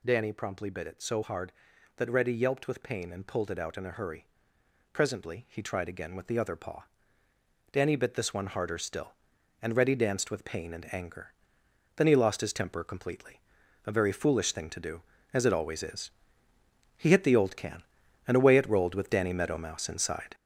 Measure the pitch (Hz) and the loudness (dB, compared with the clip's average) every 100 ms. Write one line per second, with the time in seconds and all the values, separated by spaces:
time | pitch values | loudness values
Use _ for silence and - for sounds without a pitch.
0 | 123 120 110 107 104 95 104 95 80 - | 2 2 0 -4 -8 -6 -8 -6 -10 -10
1 | - 113 107 95 90 _ _ _ _ - | -4 -4 -2 -6 -6 _ _ _ _ -6
2 | 120 123 123 117 127 131 - 127 - 104 | 0 2 2 2 0 0 -6 -8 -6 -6
3 | 87 87 95 120 104 87 82 98 92 85 | -6 -10 -4 -2 -2 -4 -4 -6 -10 -6
4 | 95 78 _ _ _ _ _ _ _ - | -8 -8 _ _ _ _ _ _ _ 0
5 | 143 107 82 92 - - 107 98 87 87 | 0 0 -8 -12 -10 -10 -4 -4 -4 -6
6 | 80 92 - 117 107 85 - 80 - _ | -8 -10 -4 -2 -2 -6 -10 -12 -16 _
7 | _ _ _ _ _ _ _ 139 143 147 | _ _ _ _ _ _ _ 0 2 2
8 | 123 - - 101 95 95 87 85 - - | 0 0 -4 -4 -4 -4 -4 -4 -6 -8
9 | - _ _ _ _ _ 113 117 127 131 | -10 _ _ _ _ _ -2 2 2 2
10 | 110 98 - 104 - 101 82 85 85 92 | 0 0 -6 -8 -6 -8 -8 -12 -8 -8
11 | 85 - - _ _ _ _ _ _ - | -8 -14 -18 _ _ _ _ _ _ 0
12 | 156 143 110 - 107 - 90 85 85 92 | 6 6 6 2 -4 -4 -4 -6 -8 -8
13 | 92 87 - - _ _ _ _ - 107 | -8 -10 -16 -20 _ _ _ _ -2 2
14 | 101 - 151 123 - - 78 - 82 82 | 2 2 4 4 2 -4 -8 -10 -10 -12
15 | _ _ _ 131 120 87 78 80 80 - | _ _ _ 2 4 2 0 -6 -8 -10
16 | - _ _ _ _ _ _ _ _ _ | -14 _ _ _ _ _ _ _ _ _
17 | 156 190 151 120 95 - 95 85 _ _ | 6 6 8 4 4 -4 -12 -12 _ _
18 | _ _ - 123 135 131 131 104 90 95 | _ _ 2 6 10 8 6 2 2 -2
19 | 95 101 90 90 85 80 80 80 - 82 | 0 0 2 0 -2 -2 -6 -8 -8 -4
20 | - 80 - - | -2 -4 -8 -18